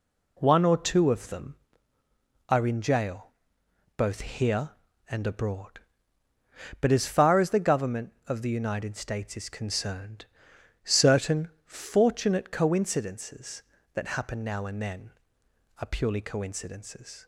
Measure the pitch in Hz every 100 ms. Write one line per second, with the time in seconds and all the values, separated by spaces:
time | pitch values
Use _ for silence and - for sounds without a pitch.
0 | _ _ _ _ 135 160 175 170 - 180
1 | 156 110 - 90 - - _ _ _ _
2 | _ _ _ _ - 127 120 117 110 127
3 | 104 95 - _ _ _ _ _ _ -
4 | 107 98 - - 120 107 151 _ _ _
5 | _ 113 104 - 110 95 98 - _ _
6 | _ _ _ _ _ - - - 131 131
7 | - - 151 185 185 214 170 143 131 117
8 | 117 _ - 117 120 117 113 104 107 104
9 | - 104 98 110 - - 110 - 104 95
10 | 101 110 - _ _ - _ _ - -
11 | 139 135 - 156 160 _ _ - - 202
12 | 233 226 214 185 - - 160 180 196 147
13 | 101 98 - - - - _ _ _ -
14 | - - - 113 110 101 101 101 104 92
15 | 110 _ _ _ _ _ _ - - -
16 | 117 104 104 107 95 98 101 98 - -
17 | 120 -